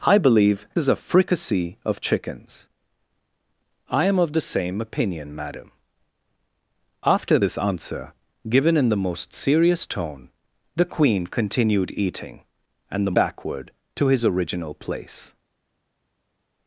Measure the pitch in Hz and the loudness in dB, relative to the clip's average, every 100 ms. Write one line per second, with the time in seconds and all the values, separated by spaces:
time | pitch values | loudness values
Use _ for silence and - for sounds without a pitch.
0 | - 202 147 113 101 101 - - 135 104 | 6 6 6 6 6 2 -2 -2 0 0
1 | - 180 185 160 - 95 85 - - 104 | 2 2 4 -2 0 -2 -2 -4 -4 -4
2 | - 104 - 64 - - - _ _ _ | -2 -2 -2 -12 -16 -20 -20 _ _ _
3 | _ _ _ _ _ _ _ _ _ 135 | _ _ _ _ _ _ _ _ _ 0
4 | 185 190 165 151 - 101 90 98 113 - | 2 2 2 0 0 -2 -2 -4 -4 -2
5 | 110 82 73 76 76 64 57 _ _ _ | -2 -2 -8 -10 -10 -10 -16 _ _ _
6 | _ _ _ _ _ _ _ _ _ _ | _ _ _ _ _ _ _ _ _ _
7 | 135 190 - 143 98 - 101 90 - 76 | 0 0 2 0 2 0 -2 -4 -6 -8
8 | 60 _ _ _ 113 123 151 165 123 104 | -10 _ _ _ 0 2 2 2 2 0
9 | 92 85 - - - 156 170 175 - 107 | -2 -6 -10 -6 0 2 2 0 -4 -6
10 | 82 69 65 _ _ _ _ 156 175 - | -6 -8 -18 _ _ _ _ -4 -2 2
11 | 143 98 90 - 104 - 110 101 92 - | 2 2 -2 -4 -2 0 2 2 0 -2
12 | 98 - 71 57 _ _ _ _ _ 98 | -4 -4 -12 -16 _ _ _ _ _ -2
13 | 98 92 87 - 80 69 65 _ _ - | 0 2 0 -2 -8 -8 -10 _ _ -2
14 | 139 131 113 90 87 90 80 76 - 71 | 0 2 2 0 -2 -4 -6 -8 -8 -8
15 | - - - _ _ _ _ _ _ _ | -8 -12 -12 _ _ _ _ _ _ _
16 | _ _ _ _ _ _ | _ _ _ _ _ _